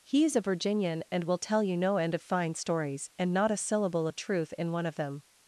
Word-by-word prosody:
He 280 +3 +4
is 315 -4 +3
a 240 - +5
Virginian 190 -3 0
and 180 -1 -1
will 180 +1 +2
tell 215 +4 +1
you 185 -4 0
no 190 +3 +2
end 165 0 +1
of 170 - -5
fine 175 -3 -1
stories 155 -5 -2
and 180 0 +1
not 205 +4 +4
a 210 - 0
syllable 185 -6 +1
of 160 - -3
truth 170 -7 -2
in 170 +1 -2
one 170 0 -1
of 160 - -4
them. 145 -2 -5
180 Hz, 250 wpm, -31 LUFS, 165-200 Hz, -, a